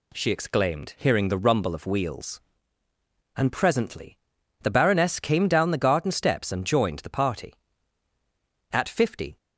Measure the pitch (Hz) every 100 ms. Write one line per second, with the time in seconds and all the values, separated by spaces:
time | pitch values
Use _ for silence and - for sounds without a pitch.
0 | _ - 120 98 - 110 95 76 - -
1 | 135 110 98 95 113 113 92 82 92 101
2 | 85 67 - - _ _ _ _ _ _
3 | _ _ _ - 131 - 185 127 113 -
4 | - _ _ _ _ _ 110 120 165 185
5 | 170 - - 156 196 160 165 156 131 151
6 | 190 170 165 90 - 92 92 151 98 73
7 | - - 139 110 - _ _ _ _ _
8 | _ _ _ _ _ _ _ 117 127 -
9 | 226 - 71 - _